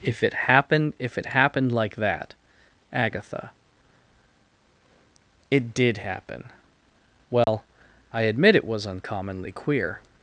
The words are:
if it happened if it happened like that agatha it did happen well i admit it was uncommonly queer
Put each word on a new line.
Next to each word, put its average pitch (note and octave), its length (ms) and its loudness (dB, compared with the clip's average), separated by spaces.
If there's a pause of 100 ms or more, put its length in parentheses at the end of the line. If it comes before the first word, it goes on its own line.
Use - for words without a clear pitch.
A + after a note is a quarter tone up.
if - 200 0
it A2 100 2
happened D3+ 640 2
if B2 220 -6
it - 80 -10
happened C3+ 460 2
like A2 240 0
that G2 360 -4 (600)
agatha - 580 -4 (2000)
it A#2+ 240 0
did A#2+ 220 2
happen - 480 -10 (880)
well A2+ 340 2 (480)
i A#2 80 -2
admit B2 340 6
it C#3+ 80 4
was G#2 240 -4
uncommonly F#2+ 640 -8
queer G#2+ 500 -4 (220)